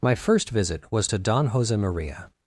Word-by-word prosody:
My 125 -1 +4
first 215 - +2
visit 95 - -2
was 110 -3 0
to 110 - -1
Don 110 +9 +1
Jose 120 -2 0
Maria. 85 -8 -4
110 Hz, 195 wpm, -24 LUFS, 95-125 Hz, -, My